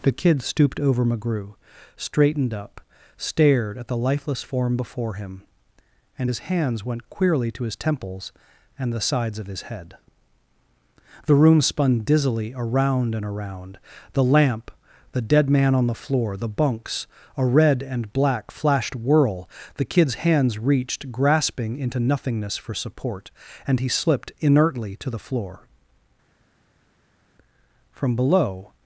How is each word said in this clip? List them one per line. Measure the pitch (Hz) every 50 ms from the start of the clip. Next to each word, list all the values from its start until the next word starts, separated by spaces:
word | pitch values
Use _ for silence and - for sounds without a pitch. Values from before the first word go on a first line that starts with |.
| -
The | 139
Kid | 120 - - 175 160 139
stooped | - - - - 147 135 - -
over | 147 139 127 120 123
McGrew, | 120 117 110 104 117 113 107 98 101 - _ _ _ - - - - _
straightened | - - - - 156 147 147 156 147 135 120 110
up, | 104 101 - _ - _ _ _ _ _ _ _
stared | _ - - - - 156 147 139 123 110 104 104
at | 104 113
the | - 127
lifeless | 117 120 131 139 143 - 156 135 -
form | - - - 127 127 123 123
before | 120 123 - - 127 117 113 98
him, | 101 104 95 95 92 - _ _ _ _ _ _ _ _ _ _ _ _ _ _
and | - 127 123
his | 123 -
hands | - - 185 175 156 131 117 107 98
went | 123 120 117 - _
queerly | - - 185 185 170 135 120 117 -
to | - 123
his | 113 -
temples | _ - 156 151 - - 95 92 95 - - _ _ _ _ _ _ _ _ _ -
and | 131 120 117
the | 113
sides | - - 147 123 117 113 104 110
of | 101
his | 98 98 90 -
head | - 117 95 85 87 - - _ _ _ _ _ _ _ _ _ _ _ _ _ _ _ _ _ _ _ _ _ _ - - -
the | - 147
room | 139 151 160 160 156
spun | 139 - - - 139 131 123 117
dizzily | 107 127 151 156 139 135 113 113 110 110 131
around | 131 120 117 117 135 135 139 135 127 123 117 113
and | 110 104
around, | 104 101 104 104 98 95 92 92 95 98 - _ - - - - - -
the | 135 127
lamp, | 123 139 151 151 135 117 110 - - _ _ _ _ _ _ _ _
the | - 127
dead | 117 107 147 151 147
man | 135 143 139 139 135 131
on | 131 123
the | 120 117
floor, | - - - 135 127 117 104 98
the | 98 117 113
bunks, | 104 - 156 139 117 110 _ - - - - _ _ - - - _
a | - 131
red | 127 120 151 156 156 139 127 135
and | 131 131 120 113 104 _
black | 135 139 143 127 110 - -
flashed | - - - 151 143 131 113 - -
whirl | 117 113 127 151 156 143 113 95 90 - - - - - - -
the | - 135
Kid's | _ - 180 165 139 120
hands | - - 170 165 147 131 123 104
reached | 107 110 135 143 131 127 - - - - 135
grasping | 113 117 139 143 156 160 143 - _ - 117 110 117
into | 147 135 123 - 131
nothingness | 120 123 143 135 - 131 117 110 104 101 -
for | - - - 107
support, | - - - _ - - 127 104 95 _ - _ - - - - - -
and | - 135 117
he | 127 123
slipped | - - - 170 147 120 - - - _
inertly | - 147 143 147 156 165 139 123 113 101 95
to | - - 135
the | 117 110
floor. | - - 131 123 104 92 92 - - _ _ _ _ _ _ _ _ _ _ _ _ _ _ _ _ _ _ _ _ _ _ _ _ _ _ _ _ _ _ _ _ _ _ _ _ _ _ _ _ _ _ _ _ _
From | _ - - 127 120
below | 117 127 135 175 190 139 104 95 92 98 - _ _ _